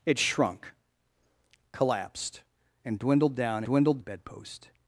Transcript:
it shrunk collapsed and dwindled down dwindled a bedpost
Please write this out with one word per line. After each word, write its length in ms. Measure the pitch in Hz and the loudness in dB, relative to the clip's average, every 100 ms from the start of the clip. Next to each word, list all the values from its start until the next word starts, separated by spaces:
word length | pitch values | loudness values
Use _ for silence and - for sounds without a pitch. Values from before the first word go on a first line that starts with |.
it 140 | - 139 | 0 2
shrunk 560 | - - 113 87 - _ _ _ _ _ _ _ _ _ _ | 0 2 0 0 -18 _ _ _ _ _ _ _ _ _ _
collapsed 720 | - 131 107 90 - - - _ _ _ _ | -2 0 0 -4 -10 -12 -12 _ _ _ _
and 140 | 120 104 | -8 -4
dwindled 380 | 120 143 151 | 2 4 4
down 280 | 127 117 110 | 0 -2 -2
dwindled 380 | 110 139 147 139 | 0 4 4 2
a 40 | |
bedpost 680 | 101 98 - - 101 - - _ | -6 -14 -14 -16 -16 -18 -20 _